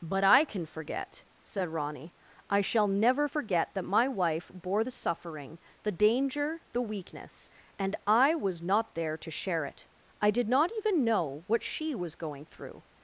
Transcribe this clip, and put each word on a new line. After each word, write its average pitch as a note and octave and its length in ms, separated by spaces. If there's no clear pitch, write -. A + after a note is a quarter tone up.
"But F#3+ 220
I A3+ 220
can F3 200
forget," - 600
said F#3 260
Ronnie D3+ 440
"I G3+ 120
shall G#3 260
never A#3 400
forget G#3 500
that F#3 100
my A3+ 240
wife F3 440
bore F#3 300
the A#3 100
suffering, D#3+ 680
the G#3 80
danger, C4+ 720
the B3 80
weakness, G3+ 680
and F#3+ 160
I B3+ 280
was F#3+ 280
not G3 320
there D#3+ 220
to - 140
share E3 340
it. - 240
I G#3+ 100
did G#3+ 180
not C#4+ 300
even F#4 260
know E3+ 420
what A3+ 160
she D#4 320
was F3 200
going D3 300
through." - 400